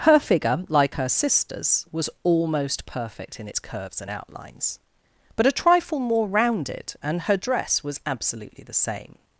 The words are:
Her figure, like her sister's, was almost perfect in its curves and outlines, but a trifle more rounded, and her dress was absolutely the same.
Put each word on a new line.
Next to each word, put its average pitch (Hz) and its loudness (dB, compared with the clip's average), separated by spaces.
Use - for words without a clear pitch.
Her 302 8
figure, 156 2
like 143 2
her 131 -2
sister's, - 0
was 160 -2
almost 160 2
perfect - -8
in 107 -10
its - -6
curves - -8
and 98 -8
outlines, - -8
but 220 4
a 277 6
trifle 339 2
more 226 2
rounded, 214 0
and 165 -2
her 202 2
dress - -2
was 143 -6
absolutely 120 -6
the - -14
same. - -4